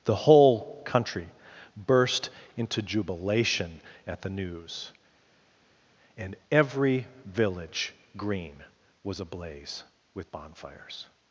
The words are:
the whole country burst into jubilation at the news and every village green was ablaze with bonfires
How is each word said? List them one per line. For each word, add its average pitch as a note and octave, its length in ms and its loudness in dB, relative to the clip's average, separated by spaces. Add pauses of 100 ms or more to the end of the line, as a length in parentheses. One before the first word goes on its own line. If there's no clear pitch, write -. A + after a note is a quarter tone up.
the A2 100 4
whole C#3 680 6
country G2 460 0 (460)
burst B2+ 540 2 (280)
into A#2 240 -4
jubilation F#2 1000 -2 (260)
at F2 140 -10
the F#2+ 80 -6
news F2 640 -10 (1300)
and G2 180 -10 (160)
every C3+ 560 2 (180)
village F#2 720 -2 (220)
green F#2+ 400 -6 (480)
was G2 160 -6
ablaze E2 640 -12 (300)
with F#2 180 -12
bonfires D2+ 720 -16 (240)